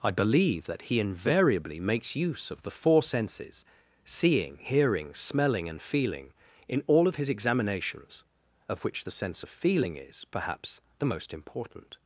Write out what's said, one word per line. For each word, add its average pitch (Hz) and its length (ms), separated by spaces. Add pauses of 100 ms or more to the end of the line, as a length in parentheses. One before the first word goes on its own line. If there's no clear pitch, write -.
I 110 60
believe 107 560
that - 180
he 120 160
invariably 98 800
makes 107 360
use 160 340
of - 140
the - 80
four 160 320
senses, - 600 (400)
seeing, 92 560
hearing, 107 540
smelling 127 560
and 80 100
feeling, 87 500 (380)
in 131 200
all 165 200
of 185 100
his 139 120
examinations, 104 960 (440)
of 95 160
which - 220
the - 80
sense - 320
of - 80
feeling 156 480
is, 67 340
perhaps, 80 500 (180)
the 147 80
most 87 260
important. - 600 (100)